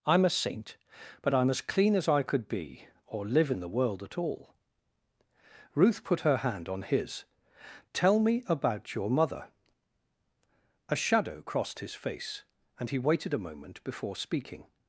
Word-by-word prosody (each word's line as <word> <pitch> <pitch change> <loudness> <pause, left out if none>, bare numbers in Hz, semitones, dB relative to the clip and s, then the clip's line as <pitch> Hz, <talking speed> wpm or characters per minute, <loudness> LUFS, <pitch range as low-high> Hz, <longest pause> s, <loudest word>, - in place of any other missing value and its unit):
I'm 180 +4 +6
a - - +6
saint, 110 -8 -2 0.4
but 140 - +1
I'm 130 -1 +5
as 130 - 0
clean 205 +2 +3
as 185 -4 +1
I 145 -3 +5
could 125 -5 -2
be, 80 - -7 0.2
or 105 -2 -6
live 140 +6 +3
in 130 - 0
the 90 -1 -7
world 115 -3 0
at 100 - -12
all." 175 -2 -5 1.2
Ruth 195 +8 +5
put 175 - 0
her 145 -4 +4
hand 115 -9 -3
on 95 0 -4
his. 100 - -2 0.7
"Tell 195 +4 +5
me 230 +3 +3
about 140 - -1
your 100 - -2
mother." 150 +4 +1 1.4
A - - +2
shadow - - +2
crossed - - -4
his - - -8
face - - -7 0.4
and 120 - -4
he 135 - -2
waited 150 +6 +1
a - - +2
moment 75 -6 -12
before - - -6
speaking. - - -5
130 Hz, 165 wpm, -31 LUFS, 105-165 Hz, 1.4 s, I'm